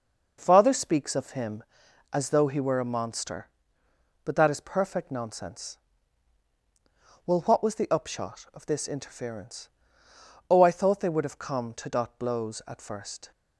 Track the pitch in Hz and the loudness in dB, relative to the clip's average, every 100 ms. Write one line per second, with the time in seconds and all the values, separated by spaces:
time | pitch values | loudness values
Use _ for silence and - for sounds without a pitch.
0 | _ _ _ _ - 185 226 262 - 156 | _ _ _ _ 6 8 8 0 0 0
1 | - 143 - 131 113 107 - _ _ _ | 0 -6 -6 -8 -8 -8 -16 _ _ _
2 | _ 143 135 151 147 143 135 131 123 120 | _ -4 2 2 2 0 -2 -2 -2 -4
3 | 117 - - 90 - _ _ _ _ _ | -4 -8 -8 -10 -12 _ _ _ _ _
4 | _ _ - 151 156 143 - 196 196 185 | _ _ -6 2 2 2 -4 -4 -2 -6
5 | - 127 113 - 87 113 - - _ _ | -6 -8 -8 -10 -12 -12 -16 -18 _ _
6 | _ _ _ _ _ _ _ _ _ _ | _ _ _ _ _ _ _ _ _ _
7 | _ _ - 175 190 226 220 - 214 156 | _ _ -2 0 4 2 2 -2 0 0
8 | - - 95 - - - - 147 - 147 | -2 -8 -8 -10 -20 -18 -6 -4 -4 -8
9 | - - 120 110 110 - - _ _ _ | -10 -10 -10 -10 -14 -16 -18 _ _ _
10 | _ - - - _ 180 175 170 196 202 | _ -20 -20 -20 _ 8 8 6 0 2
11 | 190 156 143 - - 135 117 113 147 127 | 0 -2 -4 -10 -6 -4 -6 -10 -4 -2
12 | 117 _ 123 120 110 110 - 120 - 104 | -2 _ -2 -2 -4 -8 -14 -16 -12 -12
13 | 104 - - _ _ | -12 -16 -18 _ _